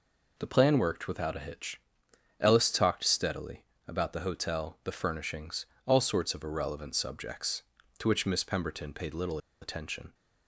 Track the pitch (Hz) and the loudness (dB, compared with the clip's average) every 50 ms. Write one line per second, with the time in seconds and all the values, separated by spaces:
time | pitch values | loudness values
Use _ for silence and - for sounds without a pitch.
0 | _ _ _ _ _ _ _ _ - - - 131 131 147 151 127 95 85 82 - | _ _ _ _ _ _ _ _ -10 2 4 6 6 6 6 4 4 2 0 -4
1 | - - 90 - 85 80 78 80 71 73 - _ - - - - _ _ _ _ | -6 -6 -4 -2 -4 -4 -4 -6 -8 -10 -10 _ -10 -10 -10 -12 _ _ _ _
2 | _ _ - _ _ _ _ _ - 107 113 117 - - - - 101 90 - - | _ _ -20 _ _ _ _ _ 6 6 8 8 6 4 4 4 4 4 4 2
3 | - - - - - 80 78 76 76 71 - - _ _ _ _ _ - - - | 2 2 2 2 2 -2 -4 -4 -8 -10 -12 -14 _ _ _ _ _ -6 -2 -2
4 | 85 82 - 82 87 95 87 - - 85 82 80 78 80 - _ _ - - - | -2 -2 -2 -4 -4 -4 -4 -2 -2 -2 -2 -2 -4 -6 -10 _ _ -8 -6 -2
5 | - 87 80 80 - - - 78 76 85 - - - _ _ _ _ - 131 131 | -2 -2 -2 -2 -6 -6 -8 -8 -8 -8 -8 -8 -8 _ _ _ _ 4 4 4
6 | - - - 95 82 - - 80 78 76 78 78 71 71 73 76 73 69 - - | 4 4 2 2 0 0 -4 -4 -6 -4 -4 -2 -2 -4 -4 -6 -8 -4 -2 -2
7 | - 65 69 - - 57 - - - - - - _ _ _ _ _ _ _ - | -2 -4 -8 -8 -10 -10 -8 -4 -4 -4 -4 -4 _ _ _ _ _ _ _ -4
8 | - 113 104 - - 101 92 - - - - 95 82 78 - - 82 73 73 - | 0 0 2 2 2 0 0 0 0 0 -2 -2 -2 -4 -6 -6 -10 -10 -8 -6
9 | 90 78 76 82 90 90 80 76 _ _ _ _ - - - 82 78 - - - | -8 -6 -4 -4 -4 -4 -4 -6 _ _ _ _ -14 -10 -8 -8 -8 -8 -10 -10
10 | - - _ _ _ _ _ _ _ | -12 -16 _ _ _ _ _ _ _